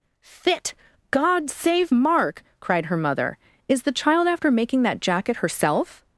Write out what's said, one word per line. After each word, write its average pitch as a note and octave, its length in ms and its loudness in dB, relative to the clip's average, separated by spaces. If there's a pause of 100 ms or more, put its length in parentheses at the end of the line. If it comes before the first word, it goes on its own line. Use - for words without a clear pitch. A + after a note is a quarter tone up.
(200)
'Fit! - 520 -2 (380)
God D#4 380 2
save E4+ 440 0
mark!' C4 520 2 (180)
cried E3+ 260 -2
her E3+ 100 -2
mother. C3+ 400 -2 (300)
'Is C4+ 160 0
the C#4+ 80 -2
child E4 360 0
after E4 240 0
making A#3+ 320 0
that G3+ 160 -2
jacket F#3+ 380 -2
herself?' - 680 -2 (120)